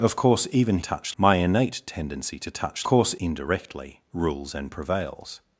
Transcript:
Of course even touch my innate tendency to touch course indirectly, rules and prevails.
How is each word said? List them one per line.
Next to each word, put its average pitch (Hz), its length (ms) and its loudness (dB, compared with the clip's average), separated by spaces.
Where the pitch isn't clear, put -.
Of 113 140 2
course 120 360 4
even 113 280 4
touch - 380 -6
my 98 200 6
innate 92 500 2
tendency 71 540 -8
to - 100 -10
touch - 380 -6
course - 360 4
indirectly, 73 800 -4
rules 73 420 -2
and 71 160 -6
prevails. 87 720 -6